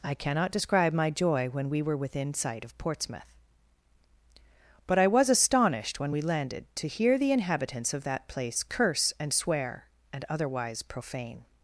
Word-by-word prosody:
I 140 - -4
cannot 155 +7 -1
describe 190 -5 +2
my 160 -1 +1
joy 150 -6 +1
when 135 +1 -4
we 150 +1 -1
were 150 -1 -1
within 140 +1 -5
sight 115 -5 -3
of 115 - -20
Portsmouth. 145 - -6 1.5
But 185 - +2
I 190 0 +7
was 260 +6 +5
astonished 235 - +5
when 145 +1 -3
we 150 0 -2
landed 155 -5 -3
to 155 - -4
hear 240 - +3
the 275 0 +2
inhabitants 145 - -1
of 145 -1 -6
that 130 -1 -5
place 120 -4 -3
curse - - +2
and 145 -3 -2
swear, 130 - -1 0.3
and 140 - -8
otherwise 130 -8 -4
profane. 125 -2 -11
145 Hz, 165 wpm, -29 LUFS, 130-170 Hz, 1.5 s, I